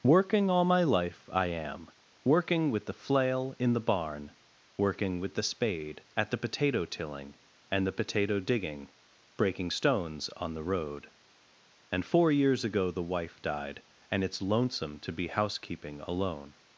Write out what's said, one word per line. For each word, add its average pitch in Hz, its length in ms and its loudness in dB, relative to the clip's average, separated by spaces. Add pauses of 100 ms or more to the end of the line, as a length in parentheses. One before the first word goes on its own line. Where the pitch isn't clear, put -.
Working 190 460 6
all 180 160 4
my 180 180 4
life 90 480 2
I 92 160 2
am, 80 440 -6 (320)
working 160 480 2
with 107 160 -2
the 101 60 -6
flail 131 640 0
in 123 140 4
the 117 140 0
barn, 76 440 -2 (440)
working 95 440 2
with 92 160 -4
the - 80 -2
spade 80 580 -4 (160)
at 107 140 0
the 120 80 -2
potato 123 460 -2
tilling 71 500 -8 (340)
and 98 160 2
the 95 60 2
potato 101 480 0
digging, 92 500 -2 (480)
breaking 92 320 0
stones 85 720 -2
on 82 180 -6
the 78 80 -6
road. 78 460 -4 (840)
And 92 140 -2
four 170 260 4
years 139 320 2
ago 98 280 0
the 90 120 -4
wife 87 380 -6
died, 73 420 -6 (260)
and 98 140 0
it's - 180 -4
lonesome 98 600 -2
to - 100 -8
be 85 160 -4
housekeeping 85 720 -4
alone. 85 540 -6 (240)